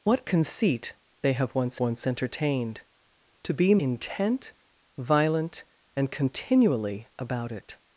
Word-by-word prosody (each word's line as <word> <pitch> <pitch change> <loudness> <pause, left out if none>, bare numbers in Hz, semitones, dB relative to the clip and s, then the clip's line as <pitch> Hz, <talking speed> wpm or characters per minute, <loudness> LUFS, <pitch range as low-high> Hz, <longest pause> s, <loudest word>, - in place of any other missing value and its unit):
What 230 +5 +3
conceit 165 - +1 0.3
they 140 -1 +3
have 130 -2 -2
once 125 -1 -1
once 120 -1 -2
entertained, 130 -2 -1 0.6
to - - -1
be 190 +4 +6
intent, 195 - -1 0.5
violent, 155 +4 +2 0.3
and 135 -1 0
continually 130 - +2
about 120 -2 -5
it. 100 - -12
135 Hz, 115 wpm, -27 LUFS, 120-160 Hz, 0.6 s, be